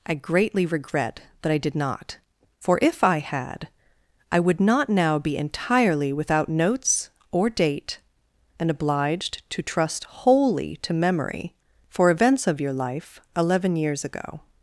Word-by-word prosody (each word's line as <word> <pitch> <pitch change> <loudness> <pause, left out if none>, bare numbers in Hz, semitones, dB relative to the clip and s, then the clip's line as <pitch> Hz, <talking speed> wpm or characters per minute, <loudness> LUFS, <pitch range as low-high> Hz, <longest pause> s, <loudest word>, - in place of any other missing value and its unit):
I 165 - -2
greatly 180 +6 +1
regret 165 -4 -3 0.2
that 160 - -1
I 155 - +3
did 150 0 -4
not, 140 -4 -5 0.4
for 180 -1 +2
if 330 +4 +2
I 180 -4 +5
had 140 -3 -7 0.6
I 175 - +4
would 175 -1 +2
not 235 +8 +3
now 165 -7 +3
be 150 -1 -3
entirely 150 - +1
without 155 +1 0
notes 180 +12 +1 0.2
or 185 +6 +2
date, 170 -11 -2 0.6
and 165 0 -1
obliged 150 +2 -2
to - - -5
trust 160 -3 -2
wholly 260 -2 +2
to 175 - -3
memory 170 0 -1 0.4
for 180 -2 +4
events 245 +8 +3
of 160 -5 0
your 140 -1 -2
life 130 +4 -7
eleven 180 +2 +1
years 150 -3 -2
ago. - - -10
165 Hz, 150 wpm, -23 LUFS, 150-190 Hz, 0.6 s, I